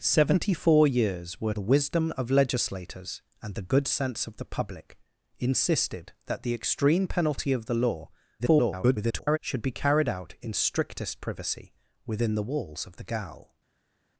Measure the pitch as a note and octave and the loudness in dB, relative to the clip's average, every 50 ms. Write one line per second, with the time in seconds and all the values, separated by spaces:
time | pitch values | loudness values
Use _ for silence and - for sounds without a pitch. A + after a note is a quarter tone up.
0 | - - - D#3+ D3 D3 G3 F#3 - - F3+ - - E3+ D#3 D3+ D#3 D3 B2 B2 | 4 4 4 4 4 4 4 2 4 0 -2 2 4 4 6 6 6 6 4 2
1 | A2+ G2+ F#2 F2 F2 E2+ - - A2 A2 G#2 G#2+ F#2+ G2+ C3+ D3 C#3 - - E3 | 2 2 0 -4 -8 -10 -8 -4 -4 -2 -2 -2 2 4 4 4 4 2 0 0
2 | D#3+ E3 - - B2 A#2 C3+ C#3 C#3 B2 - A#2+ - - G2 F#2+ F2+ - - F#2+ | 0 0 -2 -4 -2 2 4 4 4 2 2 0 0 -2 -2 -6 -8 -10 -12 -12
3 | F#2 - - - _ _ _ _ - G#2 F2 G#2 F#2 - C3 C#3 C#3 - - - | -10 -10 -12 -12 _ _ _ _ -10 -8 -6 -6 -2 2 2 2 2 2 0 0
4 | C#3 C3 A#2 - - A2+ G#2 - G#2+ _ - - A#2 G2 F#2+ D#2+ - _ - _ | -2 -2 -2 -2 -4 -4 -4 -10 -10 _ -4 -4 -4 -6 -6 -14 -14 _ -20 _
5 | _ _ _ _ _ _ _ _ B2+ B2 C3+ - - - D#3+ - - - - F2 | _ _ _ _ _ _ _ _ 0 2 2 2 2 2 2 2 0 -2 -4 -10
6 | E2+ - - _ _ - A2+ G2+ - B2 A#2+ A#2 - - - - C#3+ C#3+ D#3+ F#3 | -12 -14 -20 _ _ -6 -6 -4 -2 -2 -2 -2 -2 -4 0 2 4 4 4 2
7 | F#3+ F3 - F3+ E3 D3+ D3+ - - C#3+ C3 A#2+ A2+ - A#2+ A#2 A#2+ A#2+ F2+ D#2 | 2 0 0 0 2 0 0 -2 0 -2 -2 -2 -2 -2 0 0 2 0 0 -4
8 | D#2+ - - _ _ _ _ _ A#2 B2 D#3+ D3+ B2 G#2+ F2+ F#2 F#2 B2 C3 A2+ | -8 -16 -20 _ _ _ _ _ 2 4 4 4 4 2 0 2 2 2 2 2
9 | G2+ A#2 - - - D3 D#3 D#3 - - - A#2 - C#3 - - - C#3+ D3 D3+ | 0 -2 -2 0 0 0 0 0 -2 -4 -6 -2 -2 -4 -4 0 0 2 2 2
10 | D3+ B2 G2 F#2 F2 - - _ - A#2 G#2+ - - - - - D3+ _ - - | 2 0 -2 -6 -8 -12 -14 _ -8 -4 -2 0 -2 0 0 -2 -2 _ -4 -6
11 | A2 - - - - A#2 G2 - F2 - - - - - _ _ _ _ _ _ | -6 -6 -6 -6 -6 -6 -6 -4 -4 -6 -6 -6 -10 -20 _ _ _ _ _ _
12 | _ - A2 G#2 A#2 G#2+ A2 G#2+ G#2 A2+ C#3+ D3+ G2+ D#2 D2+ - - - - - | _ -6 -2 0 0 0 0 0 -2 -2 -4 -4 -4 -6 -8 -8 -8 -8 -10 -14
13 | F#2+ - A#2 A2 G2+ E2 C#2+ C#2+ - _ _ _ _ _ _ _ _ _ _ _ | -8 -6 -6 -6 -6 -8 -12 -16 -18 _ _ _ _ _ _ _ _ _ _ _
14 | _ _ _ | _ _ _